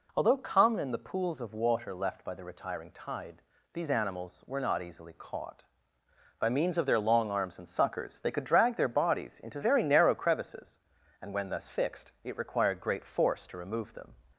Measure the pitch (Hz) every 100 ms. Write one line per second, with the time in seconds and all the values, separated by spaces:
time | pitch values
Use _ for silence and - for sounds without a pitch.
0 | _ - 165 269 - 196 226 220 139 117
1 | - 185 180 139 113 107 117 113 101 92
2 | 95 - - 90 90 - 95 87 85 -
3 | - 120 87 82 _ _ _ 165 160 120
4 | 104 92 90 - - 139 123 87 87 85
5 | 82 - - 85 - - _ _ _ _
6 | _ _ _ _ 113 131 175 170 135 117
7 | 107 117 107 101 95 - 90 - 135 -
8 | 60 - 120 131 135 170 233 226 135 127
9 | 170 120 67 - 113 147 208 269 156 147
10 | 160 113 170 139 - - - - _ _
11 | _ _ 98 98 98 87 - - 117 -
12 | - _ - 117 117 123 107 92 113 98
13 | - - 143 78 - 90 90 113 107 -
14 | - - _